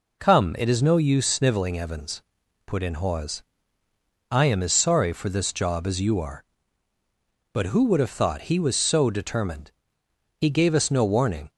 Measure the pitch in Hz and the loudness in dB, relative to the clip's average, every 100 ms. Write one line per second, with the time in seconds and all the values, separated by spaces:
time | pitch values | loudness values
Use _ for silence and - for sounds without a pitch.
0 | _ _ - 175 90 - 117 120 143 170 | _ _ 4 4 4 -2 0 2 4 4
1 | 147 139 - - 131 104 92 87 85 80 | 4 2 0 0 2 2 -2 -4 -6 -8
2 | 73 - _ _ _ _ - 101 90 78 | -10 -14 _ _ _ _ -8 -4 -4 -4
3 | 92 82 76 - _ _ _ _ _ _ | -4 -4 -6 -12 _ _ _ _ _ _
4 | _ _ _ 123 147 98 87 - - 170 | _ _ _ 2 2 2 0 0 2 2
5 | 87 82 104 98 95 - 90 85 90 92 | 0 -2 -4 -4 -4 -4 -2 -2 -4 -2
6 | 101 104 76 69 _ _ _ _ _ _ | 0 -2 -4 -12 _ _ _ _ _ _
7 | _ _ _ _ _ 113 95 160 254 165 | _ _ _ _ _ -4 0 2 2 2
8 | 117 - 98 76 - 175 151 - - 160 | 0 0 -2 -2 -4 -2 0 -2 0 2
9 | 127 101 - 120 98 76 71 _ _ _ | 2 0 -4 -4 -4 -8 -14 _ _ _
10 | _ _ _ _ 156 143 170 156 - 135 | _ _ _ _ -2 2 2 2 2 2
11 | 107 107 131 78 73 | 2 2 0 -4 -10